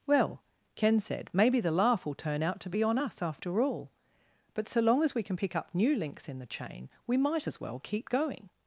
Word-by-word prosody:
"Well," 285 0 +3 0.3
Ken 220 0 +4
said, 205 - -6
"maybe 235 +7 +5
the 175 - +1
laugh 195 +3 +3
will 145 - -3
turn 150 0 -3
out 165 +4 -1
to 185 - -7
be 210 +5 -1
on 220 +2 +3
us 270 -8 -3
after 175 +5 -2
all. 275 +3 -1 0.6
But 215 0 -3
so 235 - +2
long 230 +6 +5
as 315 - +2
we 235 - 0
can 190 -2 -4
pick 190 0 -3
up - - -4
new 235 +12 +3
links 155 - -5
in 135 -2 -8
the 125 - -10
chain 65 - -9 0.2
we 250 +2 +2
might 290 +3 +1
as - - -4
well 125 +3 -7
keep 210 - -5
going." 260 -6 -1
215 Hz, 235 wpm, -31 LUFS, 170-245 Hz, 0.6 s, maybe